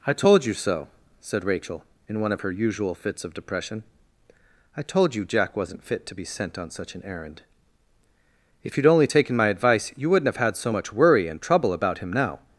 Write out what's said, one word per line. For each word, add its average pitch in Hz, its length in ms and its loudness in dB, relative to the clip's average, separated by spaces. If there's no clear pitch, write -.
"I 139 80 2
told 196 320 6
you 107 100 -2
so," 82 320 -2
said 104 240 -4
Rachel, 90 420 -4
in 107 140 -4
one 107 100 0
of 98 100 -2
her 98 100 -4
usual 101 440 -2
fits - 280 -8
of 85 120 -12
depression. 107 480 -8
"I 156 60 -8
told 180 320 2
you 104 120 -4
Jack 101 300 0
wasn't 92 280 -6
fit - 240 -6
to - 80 -14
be 95 100 -12
sent - 340 -8
on 85 140 -10
such - 240 -12
an 87 80 -14
errand. 80 380 -12
If - 140 -6
you'd 143 100 4
only 156 200 8
taken 135 300 2
my 110 120 4
advice, 107 480 2
you 139 140 -6
wouldn't 180 180 2
have 120 160 -2
had 107 120 0
so 120 160 -4
much 101 240 -4
worry 113 360 4
and 78 120 -10
trouble 151 320 2
about 87 260 -2
him 92 140 -8
now. 110 280 -2